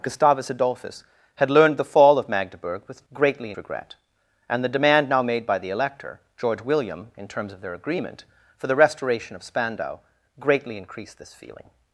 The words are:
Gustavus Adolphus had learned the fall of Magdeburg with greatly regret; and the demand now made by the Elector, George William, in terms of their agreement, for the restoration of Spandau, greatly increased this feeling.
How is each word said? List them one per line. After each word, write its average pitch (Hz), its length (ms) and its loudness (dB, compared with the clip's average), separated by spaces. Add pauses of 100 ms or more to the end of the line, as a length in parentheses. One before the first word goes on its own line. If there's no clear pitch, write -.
Gustavus 135 480 2
Adolphus 127 540 -4 (320)
had 135 140 2
learned 151 280 6
the 143 80 -2
fall 143 320 6
of 117 120 -4
Magdeburg 95 580 -6
with - 240 -20
greatly 131 440 -2
regret; - 400 -12 (520)
and 123 160 -4
the 127 40 -4
demand 143 420 2
now 131 120 2
made 117 240 -4
by 98 120 -2
the 92 120 -8
Elector, 110 500 -8 (180)
George 113 240 -4
William, 110 540 -6
in 101 120 -16
terms 101 240 -10
of 95 100 -20
their 92 120 -10
agreement, 143 500 -8 (340)
for 135 100 -10
the 131 80 0
restoration 131 600 2
of 90 80 -16
Spandau, 104 560 -6 (380)
greatly 131 400 -2
increased 95 400 -16
this - 160 -20
feeling. - 360 -20 (240)